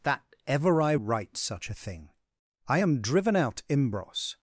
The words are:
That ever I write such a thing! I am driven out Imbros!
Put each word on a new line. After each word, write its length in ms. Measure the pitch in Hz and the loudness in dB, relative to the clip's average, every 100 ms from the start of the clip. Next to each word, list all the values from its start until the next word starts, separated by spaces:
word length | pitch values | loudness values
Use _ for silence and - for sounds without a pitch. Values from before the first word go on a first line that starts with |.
That 200 | 151 135 _ _ | -2 -4 _ _
ever 360 | - 139 175 160 | -4 0 4 4
I 140 | 151 | 4
write 440 | 151 107 113 98 - | 2 0 -2 -2 -4
such 320 | - 95 - | -4 -4 -10
a 60 | |
thing! 360 | 101 - 85 76 _ _ _ _ _ - | -10 -10 -12 -16 _ _ _ _ _ -2
I 120 | 147 | 2
am 240 | 196 139 | 2 0
driven 360 | 104 170 202 196 | 2 0 2 2
out 260 | 131 - - | 0 -4 -2
Imbros! 680 | 143 131 101 90 - - - _ | 0 2 -2 -8 -8 -8 -10 _